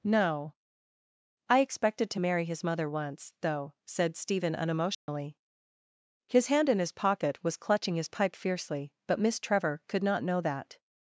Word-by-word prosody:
"No. 165 -9 +2 0.9
I 250 +2 +8
expected 230 -5 +1
to 200 - -2
marry 180 -2 +1
his 165 -1 -6
mother 165 -2 -1
once, 150 -1 -6
though," 150 -3 -2
said 170 -3 0
Stephen 180 -4 -1
unemotionally. 160 -3 -3 0.9
His 250 -1 +5
hand 290 +1 +4
in 235 -7 +5
his 175 -2 0
pocket 195 -8 0
was 165 -1 -1
clutching 210 -4 +1
his 165 -1 -2
pipe 195 -1 0
fiercely, 150 -6 -4
but - - +2
Miss 220 +2 +2
Trevor 170 -8 +1
could 195 -1 -1
not 200 0 +1
know 180 0 +1
that. 155 -6 -4
175 Hz, 160 wpm, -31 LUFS, 155-205 Hz, 0.9 s, I